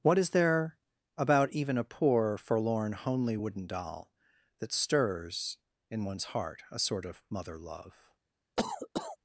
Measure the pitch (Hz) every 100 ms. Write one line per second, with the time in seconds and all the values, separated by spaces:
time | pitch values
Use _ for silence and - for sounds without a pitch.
0 | 151 185 180 180 170 160 160 _ _ _
1 | _ - 139 143 139 151 139 123 117 -
2 | 151 120 110 104 - 113 113 110 107 104
3 | 131 131 120 110 107 98 90 92 85 82
4 | - _ _ _ _ _ 113 - - 151
5 | 117 87 85 - - - _ _ _ 110
6 | 101 98 - 120 82 73 - - - 98
7 | 90 85 _ 101 90 80 82 82 85 -
8 | _ _ _ _ _ - - - - -
9 | - -